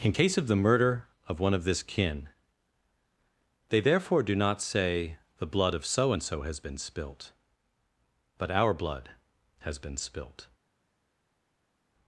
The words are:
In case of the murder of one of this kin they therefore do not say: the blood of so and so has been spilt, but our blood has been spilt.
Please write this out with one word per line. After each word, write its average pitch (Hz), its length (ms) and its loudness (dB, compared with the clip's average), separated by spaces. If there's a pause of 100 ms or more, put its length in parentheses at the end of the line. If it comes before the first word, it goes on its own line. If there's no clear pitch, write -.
In 104 100 2
case 180 260 2
of 156 100 0
the 110 80 4
murder 117 540 2 (180)
of 85 140 -6
one 98 120 4
of 90 120 -2
this 87 180 0
kin 76 460 -2 (1400)
they 110 120 4
therefore 165 420 4
do 104 120 0
not 101 280 2
say: 87 540 -2 (220)
the 80 80 -6
blood 92 280 2
of 78 100 -8
so 131 280 0
and 92 120 -2
so 76 200 -6
has 76 180 -6
been 71 200 -12
spilt, - 520 -12 (1040)
but 87 140 -6
our 101 240 2
blood 73 360 -6 (500)
has 76 180 -8
been 71 180 -10
spilt. - 520 -12 (1600)